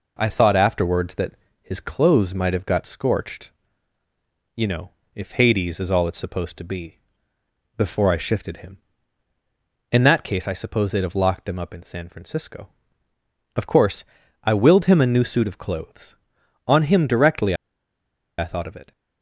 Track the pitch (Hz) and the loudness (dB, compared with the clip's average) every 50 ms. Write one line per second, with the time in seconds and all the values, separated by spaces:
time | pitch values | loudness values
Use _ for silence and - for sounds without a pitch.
0 | _ _ _ - 107 110 - - 117 104 98 95 98 113 - - 95 87 90 87 | _ _ _ -4 -4 -4 2 4 4 4 6 4 2 2 2 -2 -2 0 0 -2
1 | 90 90 - - 95 90 - _ _ _ _ _ _ _ - - _ - - - | -2 -4 -4 -6 -6 -6 -8 _ _ _ _ _ _ _ -10 -10 _ -12 -4 0
2 | 143 175 170 117 98 85 90 95 90 92 90 90 - - 95 82 - - - _ | 2 4 4 4 2 0 -2 -2 -2 -2 -2 -2 -2 -2 -2 -2 -2 -8 -14 _
3 | - 131 107 101 - - - - - _ _ _ _ _ _ _ _ _ _ _ | -2 -2 0 -2 -2 -8 -16 -18 -20 _ _ _ _ _ _ _ _ _ _ _
4 | _ _ _ _ _ _ _ _ _ _ _ - 113 101 90 80 87 - _ _ | _ _ _ _ _ _ _ _ _ _ _ -4 -4 -4 -4 -6 -10 -14 _ _
5 | _ _ _ 113 98 - - - 127 120 110 98 87 87 82 - 95 87 95 90 | _ _ _ -12 -12 -10 0 2 4 4 4 2 0 -2 -4 -6 -2 0 0 0
6 | 87 85 85 - - - - 95 87 - - - 92 87 95 90 85 80 _ _ | 0 0 -4 -8 -12 -6 -6 -6 -6 -6 -8 -16 -10 -10 -8 -10 -10 -12 _ _
7 | _ _ _ _ _ _ _ _ _ _ _ _ _ _ _ - 107 - - - | _ _ _ _ _ _ _ _ _ _ _ _ _ _ _ -4 -4 -2 0 2
8 | 101 95 87 85 - - 113 104 - - 82 - - 92 95 _ _ _ _ _ | 2 2 2 0 -2 -4 -4 -4 -4 -10 -12 -12 -16 -20 -20 _ _ _ _ _
9 | _ _ _ _ _ _ _ _ _ _ _ _ _ _ _ _ _ _ - 120 | _ _ _ _ _ _ _ _ _ _ _ _ _ _ _ _ _ _ 0 4
10 | 123 139 165 - - - 101 92 - 101 92 - - - - 113 104 95 - 101 | 6 4 4 4 0 -4 -4 -4 -2 -4 -6 -6 -8 -6 -2 -2 -2 0 0 -2
11 | 92 87 - 98 92 92 92 - _ - 90 90 87 - - 87 87 - - 90 | -2 -2 0 0 0 0 0 -2 _ -8 -8 -8 -8 -10 -12 -18 -16 -14 -12 -12
12 | 87 85 _ 87 - - - 156 - - - - 104 _ _ _ _ _ _ _ | -12 -12 _ -18 -16 -8 -8 -8 -8 -8 -16 -18 -18 _ _ _ _ _ _ _
13 | _ _ _ _ _ _ _ _ _ _ _ - - - - 156 113 98 - - | _ _ _ _ _ _ _ _ _ _ _ -8 -6 2 2 2 4 2 0 -8
14 | - _ _ _ _ _ _ _ _ 110 110 101 104 147 180 202 165 180 190 160 | -16 _ _ _ _ _ _ _ _ -2 0 4 6 6 6 6 6 4 4 4
15 | 135 123 120 123 123 - - 123 110 104 - _ - - 87 80 - _ _ - | 4 2 2 0 0 0 0 -2 -2 -2 -4 _ -8 -6 -6 -6 -8 _ _ -20
16 | - - _ _ _ _ _ _ _ _ _ _ _ - 135 156 156 143 196 185 | -20 -20 _ _ _ _ _ _ _ _ _ _ _ 2 2 2 4 2 2 2
17 | 156 135 127 117 139 156 - - - 101 87 - _ _ _ _ _ _ _ _ | 2 2 2 4 2 2 2 0 -2 -2 -2 -4 _ _ _ _ _ _ _ _
18 | _ _ _ _ _ _ _ - 80 - - 87 87 - 101 85 71 _ _ _ | _ _ _ _ _ _ _ -8 -8 -6 -6 -8 -8 -8 -12 -18 -20 _ _ _
19 | _ _ _ _ | _ _ _ _